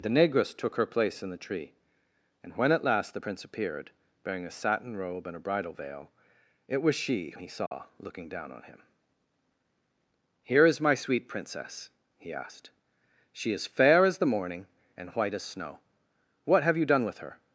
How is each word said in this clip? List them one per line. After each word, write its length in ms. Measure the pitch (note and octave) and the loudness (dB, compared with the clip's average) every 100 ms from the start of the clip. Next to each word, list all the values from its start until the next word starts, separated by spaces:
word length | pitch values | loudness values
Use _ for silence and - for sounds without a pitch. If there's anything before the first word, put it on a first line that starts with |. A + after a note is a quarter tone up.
The 80 | G#2+ | 2
negress 480 | C3 E3 C3+ G2+ - | 4 6 4 0 -2
took 200 | A#2 - | -4 0
her 100 | A2 | 0
place 340 | A#2 G#2 - | 2 0 -2
in 80 | F#2+ | -10
the 80 | F2+ | -10
tree, 360 | - F#2+ D2 _ _ _ _ _ _ _ | -6 -8 -8 _ _ _ _ _ _ _
and 140 | F2 E2 | -12 0
when 140 | C3 | 2
at 120 | D#3+ | 4
last 300 | C#3 G#2+ G2 | 4 0 0
the 80 | G2+ | -8
Prince 240 | G#2 F#2+ | -8 -8
appeared, 480 | - - G2 D2 - _ _ _ | -10 -6 -4 -6 -12 _ _ _
bearing 220 | - F#2+ | -8 -8
a 60 | E2+ | -8
satin 460 | - A2 G#2+ B2 G#2 | -4 -2 -2 -4 -8
robe 300 | F#2 F2+ F2 | -6 -6 -10
and 80 | |
a 60 | E2+ | -10
bridal 320 | G2 G2+ E2+ | -4 -4 -4
veil, 380 | D#2+ C#2+ C#2+ C#2+ _ _ _ _ _ - | -8 -10 -10 -16 _ _ _ _ _ -6
it 140 | C3+ | 0
was 120 | D#3+ | 0
she 360 | C#3 - A2+ D2+ - | 0 -2 -2 -4 -10
he 100 | F2 | -14
saw 380 | - G2+ C2+ - _ | -8 -8 -8 -14 _
looking 300 | F2+ - E2 | -14 -12 -12
down 240 | F2 D2 | -10 -10
on 100 | B1 | -14
him. 160 | - - _ _ _ _ _ _ _ _ _ _ _ _ _ _ _ _ | -18 -20 _ _ _ _ _ _ _ _ _ _ _ _ _ _ _ _
HERE 240 | - C3 E3 | 0 6 6
is 140 | C#3+ | 6
my 120 | D3+ | 2
sweet 340 | C#3+ - A#2+ - | 2 2 0 0
Princess?" 600 | G2+ D#2 D#2 - - - _ _ _ | -10 -8 -10 -10 -14 -18 _ _ _
he 140 | F2 | -10
asked. 360 | D2 B1 - - _ _ _ _ _ _ | -10 -10 -16 -20 _ _ _ _ _ _
"She 200 | - A2+ | -8 -4
is 120 | G2 | -4
fair 400 | - - C3+ E3+ | -4 4 8 8
as 140 | F#3+ F3 | 6 4
the 120 | D#3+ | 2
morning, 360 | G#2+ F2+ F2 G2 _ _ - | 2 -2 -8 -12 _ _ -14
and 100 | F2+ | -8
white 220 | A2+ G#2 | -2 -2
as 100 | G2 | -2
snow. 360 | - F#2+ D#2 - _ _ _ _ _ _ | -8 -10 -10 -12 _ _ _ _ _ _
What 180 | - F3+ | 2 4
have 140 | D3 E3 | 4 2
you 80 | |
done 200 | D3 C#3 | 4 4
with 140 | G#2+ - | 4 -4
her?" 200 | C#2+ - _ | -16 -16 _